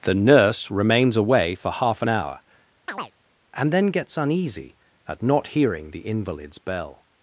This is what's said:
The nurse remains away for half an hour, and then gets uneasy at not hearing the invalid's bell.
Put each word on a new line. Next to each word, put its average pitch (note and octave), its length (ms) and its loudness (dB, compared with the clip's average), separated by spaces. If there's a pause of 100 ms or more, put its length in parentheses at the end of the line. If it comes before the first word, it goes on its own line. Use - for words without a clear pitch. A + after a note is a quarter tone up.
The G2 120 2
nurse G#2+ 560 4
remains A2+ 440 2
away G#2 380 2
for - 180 -6
half A#2 300 -2
an A#2 80 -2
hour, F2 320 -2 (1160)
and D3+ 200 -2
then F#3+ 140 4
gets F3 300 -4
uneasy C#3+ 580 -4 (320)
at D#2+ 160 -8
not B2+ 240 0
hearing E2+ 480 -2
the - 80 -12
invalid's F2+ 580 -8
bell. E2 460 -10 (200)